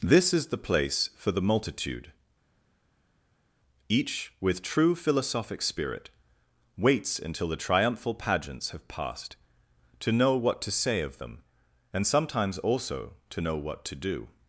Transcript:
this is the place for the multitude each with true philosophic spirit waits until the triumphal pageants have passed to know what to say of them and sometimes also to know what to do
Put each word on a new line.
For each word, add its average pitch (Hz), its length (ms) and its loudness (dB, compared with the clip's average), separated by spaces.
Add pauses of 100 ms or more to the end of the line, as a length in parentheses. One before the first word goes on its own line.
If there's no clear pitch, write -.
this 160 300 6
is 156 140 0
the - 100 -4
place 73 580 0
for - 160 -2
the 90 120 0
multitude 87 680 -2 (1800)
each - 420 0 (100)
with 92 200 2
true 165 340 4
philosophic 131 680 -2
spirit - 480 -4 (640)
waits 117 400 2
until 82 300 -6
the 80 80 -2
triumphal 107 580 2
pageants 82 580 -4
have - 180 -14
passed - 480 -10 (640)
to 117 100 0
know 127 240 6
what 120 280 2
to 104 80 -6
say 113 280 0
of 71 200 -4
them 60 200 -12 (540)
and 98 120 0
sometimes 113 540 0
also 104 540 -2 (160)
to - 120 -6
know 82 200 -2
what 73 260 -8
to - 100 -8
do 69 360 -6 (180)